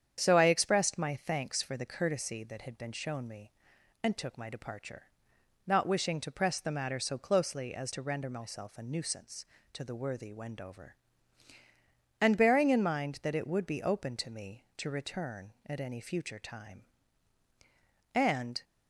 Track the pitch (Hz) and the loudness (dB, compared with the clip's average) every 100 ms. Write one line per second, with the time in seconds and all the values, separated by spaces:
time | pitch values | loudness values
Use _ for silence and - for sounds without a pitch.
0 | _ - - 175 165 170 - 202 185 - | _ 0 6 10 10 6 6 4 4 0
1 | 151 143 - 156 127 - - 127 123 - | -4 -4 -2 -2 -2 -4 -4 -6 -6 0
2 | 170 143 - 113 110 110 - 117 117 113 | 0 0 -4 -6 -8 -10 -12 -10 -8 -6
3 | - 147 120 107 104 _ _ _ _ _ | -4 -4 -6 -10 -16 _ _ _ _ _
4 | 226 208 139 - 113 113 - 107 - - | 0 0 -4 -6 -8 -8 -8 -8 -10 -14
5 | _ _ _ _ _ _ - 190 170 190 | _ _ _ _ _ _ 2 4 4 2
6 | - 160 - - 190 - 160 147 131 131 | 2 -2 -4 2 2 2 -2 -2 -2 -2
7 | - 131 - 196 165 143 123 113 131 - | -2 -4 4 4 4 -4 -6 -6 -6 -4
8 | 135 143 135 120 113 - 104 - 117 160 | -4 -4 -4 -6 -8 -10 -12 -10 -4 -4
9 | 156 - - - - - _ - 127 117 | -2 -6 -8 -14 -14 -20 _ -10 -8 -4
10 | 135 123 110 107 113 107 95 92 - _ | -4 -4 -6 -8 -8 -8 -10 -12 -18 _
11 | _ _ _ _ - - - _ _ _ | _ _ _ _ -20 -20 -20 _ _ _
12 | _ _ 220 214 226 262 294 247 185 151 | _ _ 4 6 6 6 6 4 4 0
13 | 143 139 156 151 - 180 175 151 - 208 | -4 -4 -2 -2 0 -2 -2 -2 0 0
14 | 135 120 - 110 98 110 _ - 151 139 | -2 -6 -8 -10 -10 -12 _ -8 -4 -4
15 | 139 190 147 104 98 _ - 143 131 120 | -4 -6 -6 -6 -12 _ -8 -6 -4 -6
16 | - 175 - 107 - 113 107 95 _ _ | -4 -4 -4 -10 -12 -12 -14 -18 _ _
17 | _ _ _ _ _ _ _ _ _ _ | _ _ _ _ _ _ _ _ _ _
18 | _ 240 262 135 120 123 _ _ | _ 4 4 4 -2 -8 _ _